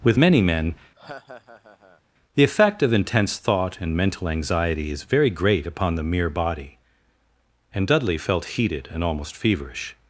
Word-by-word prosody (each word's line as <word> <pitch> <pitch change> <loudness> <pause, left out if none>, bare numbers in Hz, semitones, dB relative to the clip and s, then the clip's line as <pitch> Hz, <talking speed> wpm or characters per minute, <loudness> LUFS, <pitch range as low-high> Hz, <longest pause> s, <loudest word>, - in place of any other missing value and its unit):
With 115 -2 +4
many 155 +1 +6
men, 85 -2 0 1.6
the 145 - +6
effect 210 +6 +4
of 130 -4 +3
intense 105 -1 +1
thought 95 -1 -1
and 80 -2 -4
mental 90 -1 -1
anxiety 80 0 -2
is 70 0 -7
very 140 +1 +3
great 95 -3 0
upon 85 0 -3
the 80 - -4
mere 85 +1 -1
body; 80 -5 -5 1.0
and 95 -1 -1
Dudley 145 - +2
felt - - -3
heated - - -2
and 80 +1 -4
almost 75 -2 -5
feverish. 80 - -3
85 Hz, 150 wpm, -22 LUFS, 80-105 Hz, 1.6 s, many